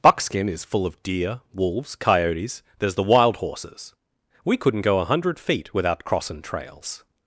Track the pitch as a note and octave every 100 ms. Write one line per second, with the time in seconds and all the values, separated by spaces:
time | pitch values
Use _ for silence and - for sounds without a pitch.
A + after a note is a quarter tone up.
0 | - - - G2 G2 E2 - G#2+ F#2 -
1 | G2 F#2 F2 B2+ _ F#2+ F#2 G2 C#3+ -
2 | - F#2 E2+ E2 A2 - _ _ G#2 F#2
3 | G2 B2 A#2+ G#2 D#2 - - - - _
4 | _ _ _ _ - B3+ C#3+ G#2+ G2+ F#2+
5 | E2+ D3+ F3 D#3+ - B2 - G2+ F2+ E2+
6 | - F2 - D#2 - E2 B1+ - - -
7 | _ _